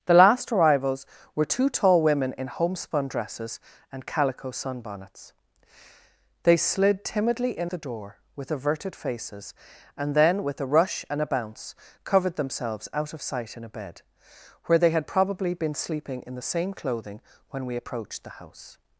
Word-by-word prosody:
The 175 - +5
last 200 +9 +9
arrivals 140 - +4 0.3
were 155 - +2
two 260 - +2
tall 190 -9 +5
women 145 -4 +2
in 130 - -6
homespun 170 -1 -2
dresses 115 -2 -6 0.3
and 135 -1 -11
calico 135 -3 -1
sunbonnets. 115 -7 -8 1.1
They 170 0 +7
slid 195 +3 +3
timidly 235 +3 0
in 175 0 -3
the 180 - -5
door, 115 -8 -9 0.2
with 140 +2 -7
averted 150 +6 -2
faces, 105 -4 -7 0.4
and 145 0 -3
then 165 +6 +5
with 140 0 -4
a 135 - -2
rush 160 +7 +3
and 145 +1 -2
a - - 0
bounce 110 -6 -5 0.3
covered 185 -2 +2
themselves 120 -7 -4
out 150 +1 -3
of 155 - -11
sight 120 -4 -5
in 115 - -11
a - - -11
bed, - - -11 0.6
where 165 0 +6
they 170 0 +5
had 160 -2 0
probably 190 -1 0
been 160 -3 -3
sleeping 145 -5 -5
in 125 - -9
the 125 - -9
same 175 +7 -2
clothing 115 - -6 0.3
when 135 -1 -6
we 125 -1 -4
approached 120 -3 -7
the - - -14
house. - - -17
145 Hz, 165 wpm, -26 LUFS, 125-175 Hz, 1.1 s, last